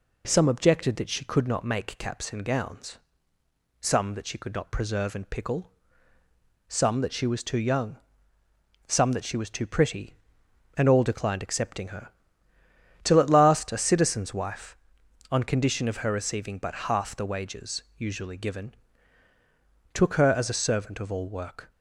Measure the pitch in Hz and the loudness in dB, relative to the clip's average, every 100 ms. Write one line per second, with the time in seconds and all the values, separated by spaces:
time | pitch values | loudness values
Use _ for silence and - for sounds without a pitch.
0 | _ _ - - 156 123 165 160 - 110 | _ _ 2 4 4 6 4 4 0 -2
1 | - - - - 123 117 117 110 - - | -6 -6 0 0 0 -2 -2 -4 -6 -8
2 | - - - 107 101 131 - - - - | -8 -8 -8 -6 -2 -2 -4 -10 -16 -18
3 | _ _ _ _ _ _ _ _ - 117 | _ _ _ _ _ _ _ _ 0 0
4 | 101 101 - - 98 101 - - 107 104 | 0 -6 -8 -10 -8 -8 -6 -4 -2 -2
5 | 101 101 95 - - 139 - _ _ _ | -4 -6 -6 -8 -4 -6 -8 _ _ _
6 | _ _ _ _ _ _ _ - 120 120 | _ _ _ _ _ _ _ 0 2 2
7 | 131 - 123 117 - 123 113 135 110 151 | -2 -2 -2 -2 -2 -2 0 -2 -2 -10
8 | _ _ _ _ _ _ _ _ - - | _ _ _ _ _ _ _ _ -4 2
9 | 127 120 - 117 110 - 117 - 147 101 | 2 2 -4 -6 -6 -6 -4 2 2 2
10 | 101 - _ _ _ _ _ - 135 131 | -12 -18 _ _ _ _ _ 2 6 6
11 | 120 - 110 95 104 - 120 - 95 98 | 4 0 -2 -2 -4 -4 -4 -6 -10 -12
12 | - _ _ _ _ _ _ _ _ _ | -14 _ _ _ _ _ _ _ _ _
13 | - 160 151 151 151 156 - 113 - 170 | 6 6 8 8 8 6 -2 -4 2 4
14 | 160 117 95 98 95 - - - _ _ | 4 0 -4 -4 -6 -8 -16 -20 _ _
15 | _ _ - 131 120 131 131 - 120 110 | _ _ -2 -2 2 2 2 0 -2 -2
16 | 113 104 - 107 101 98 92 - - 107 | -2 -2 -2 -6 -8 -8 -8 -8 -2 -2
17 | 98 - 101 98 95 - - - _ _ | -2 -6 -4 -4 -6 -10 -10 -10 _ _
18 | 110 98 92 92 104 95 104 - _ _ | -6 -6 -8 -6 -6 -6 -12 -16 _ _
19 | _ _ _ _ _ _ _ _ _ - | _ _ _ _ _ _ _ _ _ 0
20 | 180 - 143 117 120 - - 110 101 98 | 2 4 4 4 -2 -2 0 -2 -2 -10
21 | 101 95 92 98 90 - - _ | -6 -6 -6 -8 -10 -14 -20 _